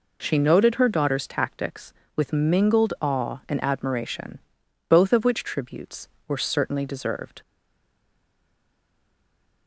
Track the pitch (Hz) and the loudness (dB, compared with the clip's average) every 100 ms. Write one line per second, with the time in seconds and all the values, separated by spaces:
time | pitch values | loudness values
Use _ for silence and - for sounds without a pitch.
0 | _ _ - 147 147 175 233 226 247 175 | _ _ 0 2 6 6 4 2 0 2
1 | 147 135 - - 135 - - - - _ | 0 0 -4 -6 -6 -6 -8 -8 -20 _
2 | _ - 151 147 151 180 208 220 220 - | _ -4 -2 -2 0 2 2 2 0 -2
3 | 147 135 123 131 - 147 139 135 135 123 | -2 -2 -4 -8 -6 -4 -2 -4 -4 -4
4 | - - - - _ _ _ _ _ 165 | -6 -10 -12 -16 _ _ _ _ _ 4
5 | 190 233 240 233 - - 123 - 73 - | 6 2 2 -2 -4 -6 -8 -12 -12 -16
6 | - _ - 139 - 156 - 143 139 135 | -18 _ -8 -6 -2 0 0 -2 -4 -4
7 | 113 - - - _ _ _ _ _ _ | -4 -6 -8 -16 _ _ _ _ _ _
8 | _ _ _ _ _ _ _ _ _ _ | _ _ _ _ _ _ _ _ _ _
9 | _ _ _ _ _ _ | _ _ _ _ _ _